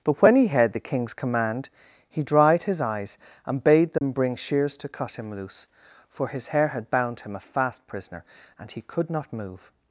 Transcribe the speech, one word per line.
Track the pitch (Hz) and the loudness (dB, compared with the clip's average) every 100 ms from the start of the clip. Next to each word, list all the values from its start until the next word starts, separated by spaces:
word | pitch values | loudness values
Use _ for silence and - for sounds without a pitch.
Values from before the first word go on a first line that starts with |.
But | - 143 | 0 6
when | 208 | 6
he | 262 233 | 8 4
heard | 139 117 | 4 2
the | 110 | 2
King's | - 135 120 | -4 -4 -4
command, | - 131 120 113 117 135 _ - _ _ | -4 -2 -2 -2 -4 -10 _ -20 _ _
he | - | -8
dried | 143 147 151 170 | 2 4 6 4
his | - 175 | 0 -4
eyes | 120 107 101 - - - | -4 -4 -8 -14 -20 -16
and | - 131 | -8 0
bade | 156 156 165 | 4 6 4
them | 151 139 | 2 0
bring | 131 127 | 0 -2
shears | 120 - 143 143 - | -2 -2 0 0 -4
to | - | -12
cut | - 120 - | -8 -8 -8
him | 110 | -10
loose, | 101 95 - - _ _ - _ | -10 -10 -10 -14 _ _ -20 _
for | - 135 | -6 -6
his | 131 - | -4 -2
hair | 151 151 | 0 0
had | 131 110 | -2 -2
bound | 127 120 120 | -2 -2 -6
him | 110 | -10
a | 101 - | -12 -6
fast | 139 131 - _ | -2 -2 -4 _
prisoner, | 104 - 87 _ - - - | -12 -10 -14 _ -20 -20 -20
and | - | -12
he | - | -12
could | - - 165 | -6 -6 -4
not | 160 - | -6 -6
move. | 113 98 92 - _ _ | -10 -10 -12 -20 _ _